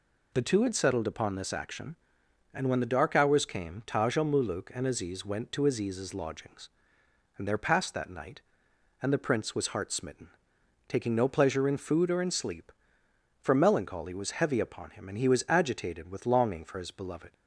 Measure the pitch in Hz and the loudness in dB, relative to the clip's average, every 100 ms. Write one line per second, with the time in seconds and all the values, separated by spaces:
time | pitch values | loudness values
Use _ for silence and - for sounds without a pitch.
0 | _ _ _ 131 120 190 247 214 143 127 | _ _ _ -2 2 4 4 2 2 2
1 | 107 - 107 95 92 82 - - 107 170 | 0 0 -2 -2 -4 -6 -8 -12 -12 -14
2 | _ _ _ _ _ - 131 127 120 127 | _ _ _ _ _ -4 0 0 2 2
3 | 160 156 143 143 - 104 82 95 - 110 | 4 4 6 4 2 -6 -8 -12 -4 0
4 | 113 156 156 143 113 87 - 123 131 120 | 2 2 2 2 0 -4 -8 -4 -4 -2
5 | 87 95 98 101 123 - 143 120 101 92 | -4 -8 -6 -6 -4 0 2 2 -4 -4
6 | 95 98 80 80 - - - _ _ _ | -8 -6 -6 -10 -18 -20 -20 _ _ _
7 | _ _ _ - 98 104 - 170 - - | _ _ _ -8 -2 -2 2 0 0 -6
8 | 78 87 78 - _ _ _ _ _ _ | -8 -10 -14 -16 _ _ _ _ _ _
9 | 135 139 - 117 - 113 - 110 92 - | 0 0 2 0 0 -4 -4 -4 -4 -8
10 | 78 - - _ _ _ _ _ _ 127 | -10 -16 -20 _ _ _ _ _ _ -4
11 | 120 113 131 - 139 131 139 139 - 156 | 0 2 2 4 4 4 0 -2 0 2
12 | 175 175 180 - 117 85 - _ _ _ | 2 0 -2 -2 -4 -8 -14 _ _ _
13 | _ _ _ _ - 135 180 175 92 90 | _ _ _ _ 2 6 6 4 -2 -8
14 | 82 92 98 - 165 123 98 - 80 - | -8 -6 -6 -2 0 2 0 -6 -14 -14
15 | 95 101 127 127 - 165 156 110 92 82 | -10 0 4 4 4 2 2 -2 -6 -8
16 | 82 95 123 123 117 82 82 95 87 - | -10 -6 2 4 2 -2 -8 -10 -10 -10
17 | 92 87 - _ | -10 -10 -14 _